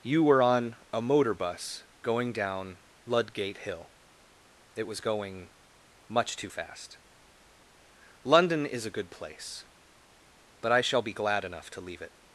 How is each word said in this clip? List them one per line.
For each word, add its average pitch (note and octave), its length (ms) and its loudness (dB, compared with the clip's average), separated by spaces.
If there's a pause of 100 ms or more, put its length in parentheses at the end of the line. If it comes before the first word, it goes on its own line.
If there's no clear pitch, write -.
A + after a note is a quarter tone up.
You D3+ 200 4
were C#3+ 180 8
on B2 360 4 (140)
a A2+ 80 -2
motor A#2+ 360 4
bus F2 500 -6 (160)
going A#2+ 320 -2
down F#2+ 460 -6 (260)
Ludgate G#2+ 520 -2
Hill. E2+ 320 -10 (840)
It A2 100 -6
was G2 180 -8
going G2 480 -6 (580)
much A#2 300 -2
too G2 120 -10
fast. - 500 -12 (1300)
London D#3+ 400 6
is A#2+ 220 -6
a G#2 60 -6
good G2+ 180 -6
place. - 540 -14 (1000)
But A2+ 80 -2
I B2 120 6
shall A#2+ 200 2
be G#2+ 120 -8
glad G#2 340 0
enough E2+ 240 -10
to - 100 -12
leave F2+ 220 -12
it. D#2+ 100 -14 (220)